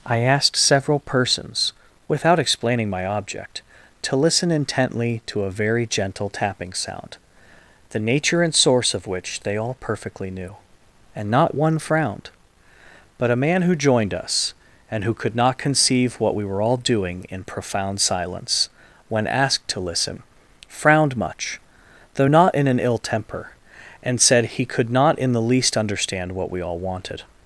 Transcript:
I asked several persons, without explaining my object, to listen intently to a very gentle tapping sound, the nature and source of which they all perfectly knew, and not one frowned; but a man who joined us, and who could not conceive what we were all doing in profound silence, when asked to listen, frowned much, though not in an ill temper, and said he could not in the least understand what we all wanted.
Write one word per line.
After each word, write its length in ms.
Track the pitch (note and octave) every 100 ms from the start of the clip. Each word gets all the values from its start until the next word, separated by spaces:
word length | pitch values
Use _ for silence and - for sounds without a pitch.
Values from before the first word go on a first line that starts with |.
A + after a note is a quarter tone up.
I 140 | - A#2
asked 380 | B2 C#3+ - -
several 420 | - C#3 C#3 D3
persons, 720 | - B2+ B2 - - A2+ - - _ _ -
without 300 | D3+ D#3+ F3
explaining 500 | C3 - A#2 A#2+ G#2+
my 160 | F#2
object, 560 | F#2 G#2 G#2 G2+ - - _ - - _
to 120 | -
listen 360 | C3+ D#3+ - F3
intently 720 | D#3 C3+ - B2+ A2+ A#2 A2+ -
to 160 | G#2
a 80 | G2
very 340 | F#2+ G#2+ A#2
gentle 420 | A#2 - G2 - G2+
tapping 460 | - G#2 - F2+
sound, 440 | - - G1+ G1+ - _ _ - - _ _ _
the 80 | A2+
nature 420 | G#2+ C#3 - E3+
and 120 | E3+
source 400 | - D#3 B2+ -
of 140 | G2+ G2
which 340 | F#2 - -
they 140 | G#2 G#2
all 200 | A2+ C3
perfectly 520 | - G#2+ A2 - G2
knew, 260 | F#2 F2+ G2 _ - _ _ -
and 140 | - G#2
not 260 | A#2+ E3
one 220 | C3 D#3 D#3+
frowned; 520 | - D#3 C3+ F#2+ - _ _ _ _ - - - - -
but 120 | A#2+
a 40 |
man 260 | A#2+ C#3+ F#3
who 140 | F3
joined 380 | E3+ C#3+ A#2+ G2+
us, 400 | F2+ - - - - _ _ _
and 140 | A2
who 100 | G2+
could 220 | A2 A#2
not 240 | A#2+ B2 B2+
conceive 600 | C#3+ C3 - B2+ B2 -
what 160 | G#2+
we 120 | G2+ G2+
were 160 | G2
all 160 | A2 B2+
doing 480 | B2 A2+ F#2 F2+ -
in 140 | F#2+
profound 560 | - - - G2+ G2 G2
silence, 680 | - F#2 F2 F2+ - - - _ - _ _
when 180 | A2 G#2+
asked 400 | B2 C3+ - -
to 120 | G2+
listen, 440 | F2+ E2+ - - - _ _ _ -
frowned 480 | - D3+ D#3 D3+ B2
much, 440 | F2 - - - _ _ - - - -
though 120 | C#3
not 280 | D#3 F#3
in 120 | C#3+ C#3
an 120 | B2
ill 200 | A#2 A#2
temper, 500 | - A2+ - F2 - - _ - - -
and 180 | B2+ B2
said 240 | - A#2+
he 200 | A#2 -
could 260 | A#2+ - A#2
not 280 | B2+ D3 C#3
in 140 | C3
the 80 | A#2
least 360 | A2+ C3 A#2+ A#2+
understand 560 | G#2+ G2+ - F#2+ F2+
what 180 | F#2 E2+
we 100 | F2+
all 180 | E2+ E2+
wanted. 440 | F#2 F#2 - - - _